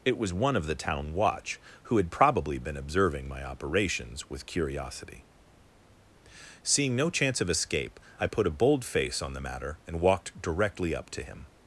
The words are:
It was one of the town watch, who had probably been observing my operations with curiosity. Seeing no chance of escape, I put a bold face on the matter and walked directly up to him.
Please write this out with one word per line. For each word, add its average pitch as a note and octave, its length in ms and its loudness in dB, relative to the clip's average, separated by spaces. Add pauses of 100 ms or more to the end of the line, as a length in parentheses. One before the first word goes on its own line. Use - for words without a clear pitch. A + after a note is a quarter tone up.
It B2+ 140 2
was G2+ 160 0
one B2 220 2
of F2 100 2
the D2+ 100 0
town D2+ 380 -4
watch, - 460 0 (240)
who A#2+ 140 2
had F#2 120 4
probably E2 480 4
been C#2+ 200 -6
observing C#2+ 520 0
my C2+ 140 -8
operations C#2 880 -2
with C#2 160 -10
curiosity. C#2 800 -4 (1400)
Seeing C3+ 320 2
no D3 160 2
chance C3+ 280 2
of F2 120 0
escape, - 480 -2 (200)
I - 60 0
put G#2 240 2
a D2+ 80 0
bold C3 300 4
face - 360 -2
on C2+ 120 -6
the C2 80 -8
matter C2 480 -8
and E2 120 -6
walked F#2 400 2
directly F2+ 540 0
up B1 160 -8
to - 140 -8
him. - 240 -16 (180)